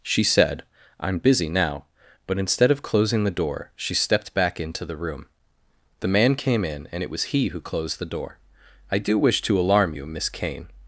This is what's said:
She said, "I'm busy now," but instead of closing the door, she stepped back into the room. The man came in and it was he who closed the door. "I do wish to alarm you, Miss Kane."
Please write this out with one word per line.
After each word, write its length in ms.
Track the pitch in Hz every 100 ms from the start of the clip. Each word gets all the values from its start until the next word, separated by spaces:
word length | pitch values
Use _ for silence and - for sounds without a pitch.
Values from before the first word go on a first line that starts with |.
She 220 | - -
said, 400 | 110 - 76 76 - _ _ _
"I'm 200 | 95 92
busy 280 | 135 123 80
now," 380 | 90 82 71 _ _ - _
but 140 | - 95
instead 320 | 95 - 127
of 100 | 139
closing 420 | - 107 107 110
the 80 | 101
door, 400 | 87 78 71 -
she 180 | - -
stepped 400 | 90 - 107 -
back 260 | - 87 -
into 240 | 80 82
the 140 | 82 78
room. 300 | 82 67 69 _ _ _ _ _ _ _
The 80 | 92
man 260 | 101 123
came 320 | 139 - 117
in 220 | 82 73 73
and 120 | 87
it 60 | 90
was 140 | -
he 240 | - 139 113
who 120 | 85
closed 380 | - 85 80 -
the 60 |
door. 340 | 82 82 69 - _ _ - - -
"I 80 | 101
do 220 | - 214
wish 220 | 143 -
to 160 | - 98
alarm 340 | 90 101 92
you, 140 | 73
Miss 240 | 73 78 -
Kane." 400 | - 87 69 - -